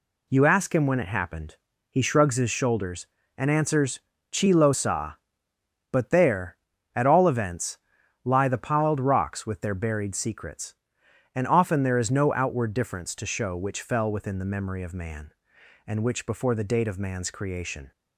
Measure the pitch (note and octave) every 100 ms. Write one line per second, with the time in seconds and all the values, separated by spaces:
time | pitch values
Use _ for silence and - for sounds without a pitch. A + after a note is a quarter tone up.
0 | _ _ _ C3+ D3 F#3+ - E3+ C#3+ C3
1 | F#2+ G#2+ F2+ E2 D#2 _ _ _ _ C3
2 | B2 D#3 D3 A#2+ A#2+ - C3 A2+ F#2+ F2
3 | - _ _ - C3+ D3+ D3 D3+ C#3 -
4 | _ _ _ - G3 E3+ D3 C3+ A2 D#2+
5 | D2+ - _ _ _ _ _ _ _ C3
6 | - F3 E3 G2 F2+ _ _ _ _ -
7 | B2+ E3 F3+ A#2+ F#2+ E2+ - - _ _
8 | _ _ B2 C3 C3+ B2+ - D3+ D#3 D3
9 | C3 B2+ C#2+ - - G#2 G#2+ F#2+ A2+ A2
10 | G2+ - A2+ G#2 D#2+ - - _ _ _
11 | _ _ _ C3 B2+ D#3+ F3+ D3+ C3 B2
12 | A#2 C3+ D3 - C3 B2 A#2 G#2+ A#2+ F#2
13 | E2 - G#2 - G#2 F2+ G2 - - B2
14 | A2 G#2 G#2+ F#2+ F#2+ G2+ G2 F#2 F2+ F2+
15 | E2+ D2+ D2+ _ _ _ - _ - G#2+
16 | A#2 A2+ - G#2+ B2+ A2+ G2 A#2 A2 F#2+
17 | G2 F#2 F2+ - G2 F2+ E2+ D2 C2+ _
18 | _